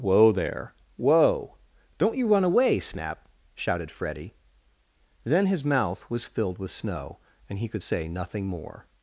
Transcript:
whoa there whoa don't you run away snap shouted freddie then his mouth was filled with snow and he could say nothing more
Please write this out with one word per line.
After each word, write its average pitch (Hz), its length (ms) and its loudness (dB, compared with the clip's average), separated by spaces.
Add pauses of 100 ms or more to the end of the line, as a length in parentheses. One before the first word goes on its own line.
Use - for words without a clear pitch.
whoa 104 300 6
there - 420 -4 (240)
whoa 127 600 2 (420)
don't 220 180 0
you 254 100 0
run 202 160 4
away 185 360 2
snap 80 500 -8 (240)
shouted 85 380 -4
freddie 78 420 -8 (920)
then 170 220 2
his 190 180 0
mouth 127 460 0
was 120 160 -4
filled 92 320 -4
with 95 140 -6
snow 78 480 -6 (280)
and 101 120 -6
he 113 80 -4
could 104 160 -6
say 85 260 -2
nothing 92 400 -4
more 85 380 -8 (180)